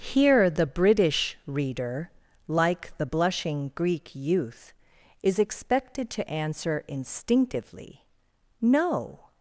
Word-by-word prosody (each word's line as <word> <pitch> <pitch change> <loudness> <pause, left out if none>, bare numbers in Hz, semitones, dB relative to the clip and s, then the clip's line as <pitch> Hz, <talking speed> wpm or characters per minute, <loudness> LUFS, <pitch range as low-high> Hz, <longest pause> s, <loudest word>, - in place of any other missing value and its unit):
Here 270 -8 +6
the 170 0 +1
British 175 - +3
reader, 135 +1 -4 0.4
like 165 +2 0
the 150 - -3
blushing 160 -2 -1
Greek 170 -2 -2
youth, 140 -3 -3 0.5
is 195 +1 +2
expected 255 +4 -2
to 205 - -5
answer 155 0 -3
instinctively, 235 - -3 0.6
No! 290 +9 +2
170 Hz, 95 wpm, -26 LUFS, 150-215 Hz, 0.6 s, Here